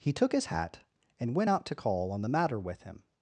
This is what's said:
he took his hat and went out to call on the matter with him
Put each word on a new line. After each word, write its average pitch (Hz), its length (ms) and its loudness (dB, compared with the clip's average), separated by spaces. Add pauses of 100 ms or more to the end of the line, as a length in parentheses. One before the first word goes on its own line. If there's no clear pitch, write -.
he 143 120 2
took 254 180 4
his - 160 2
hat - 320 -4 (420)
and 120 160 0
went 208 140 2
out 196 180 2
to - 80 -6
call 92 380 0
on 101 100 -2
the 107 60 -2
matter 139 320 0
with 90 220 -8
him 82 200 -16 (200)